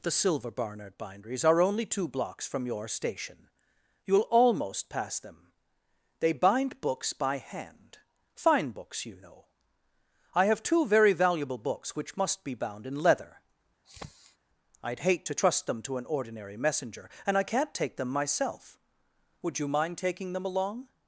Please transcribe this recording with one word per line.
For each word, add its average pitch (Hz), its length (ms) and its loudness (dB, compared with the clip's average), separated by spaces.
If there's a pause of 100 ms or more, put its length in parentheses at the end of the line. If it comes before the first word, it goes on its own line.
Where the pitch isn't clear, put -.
"The 170 80 -2
Silver 143 380 0
Barnard 104 480 -6
binderies 107 500 -2
are 165 140 8
only 202 240 2
two 185 220 -4
blocks 120 400 -4
from 127 180 -4
your 110 220 -4
station. - 640 -6 (560)
You'll 196 220 4
almost 208 640 4
pass 110 300 -4
them. 85 320 -16 (680)
They 165 140 2
bind 226 480 2
books - 320 -2
by 135 240 -2
hand; 101 640 -14 (360)
fine 220 360 4
books, - 340 -10
you 95 160 -14
know. 90 240 -20 (880)
I 185 120 4
have 214 180 2
two 320 240 2
very 208 260 6
valuable 151 460 2
books 113 360 -4
which - 220 -6
must 190 260 -2
be 131 120 -6
bound 107 320 -8
in 143 160 -6
leather. 127 380 2 (1400)
I'd 120 160 -6
hate 175 260 0
to 143 80 -4
trust - 360 2
them 117 160 -4
to 131 140 -4
an 123 80 -8
ordinary 113 520 -6
messenger 123 500 -4 (180)
and 196 120 2
I 196 60 2
can't 262 300 -2
take 147 220 -4
them 127 120 -4
myself. 143 720 -4 (600)
Would 165 180 -4
you 143 80 -2
mind 156 300 0
taking 185 340 -4
them 185 140 -4
along?" 196 420 -4 (200)